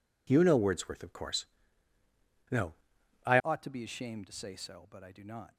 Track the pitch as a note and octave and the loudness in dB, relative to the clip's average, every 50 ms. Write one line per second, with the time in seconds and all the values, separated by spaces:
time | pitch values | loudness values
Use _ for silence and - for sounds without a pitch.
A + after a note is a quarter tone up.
0 | _ _ _ _ _ - C3 D3+ F3+ F#3 D#3 A#2+ G2+ G2 F2+ - - - D2 - | _ _ _ _ _ 4 6 6 8 8 6 6 4 2 0 0 -4 -10 -10 -10
1 | - F2 _ - D#2 D2 - - - _ _ _ _ _ _ _ _ _ _ _ | -12 -16 _ -12 -8 -4 -4 -6 -6 _ _ _ _ _ _ _ _ _ _ _
2 | _ _ _ _ _ _ _ _ _ _ B2+ A#2+ G2 E2 - _ _ _ _ _ | _ _ _ _ _ _ _ _ _ _ -2 -2 -2 -2 -8 _ _ _ _ _
3 | _ _ _ _ _ B2+ B2+ B2+ - D#3+ D#3 C#3+ - C#3+ C3+ B2+ A2+ G#2+ - - | _ _ _ _ _ 4 4 4 4 2 -4 -4 -6 -10 -8 -8 -8 -8 -10 -10
4 | C3 A#2+ A2+ G#2+ G2 - - - - G2+ F#2+ - - - F#2+ F2 E2 G2 - G2 | -10 -8 -8 -10 -10 -12 -12 -12 -12 -12 -12 -12 -14 -16 -16 -20 -20 _ -20 -18
5 | F#2 F#2 F#2 - G2+ G2+ A2+ A#2 F#2+ - _ | -18 -18 -18 -18 -16 -14 -14 -14 -16 -16 _